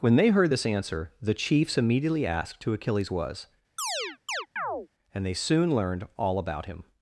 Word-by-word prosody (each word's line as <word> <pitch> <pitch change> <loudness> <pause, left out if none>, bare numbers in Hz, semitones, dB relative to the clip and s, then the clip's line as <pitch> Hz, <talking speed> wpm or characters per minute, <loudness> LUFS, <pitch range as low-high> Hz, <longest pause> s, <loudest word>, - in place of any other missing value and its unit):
When 120 -2 +6
they 225 - +8
heard 195 -5 +6
this 130 -6 +1
answer, 100 -7 -2
the 110 0 0
chiefs 155 +4 +2
immediately 140 +5 +2
asked 85 -5 -3
who - - -1
Achilles 105 -3 -1
was, 90 -2 -5 1.7
and 100 -1 -4
they 90 - -2
soon 160 - +3
learned 90 -4 -2
all 95 -1 0
about 95 - -5
him. - - -12
110 Hz, 160 wpm, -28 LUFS, 95-150 Hz, 1.7 s, they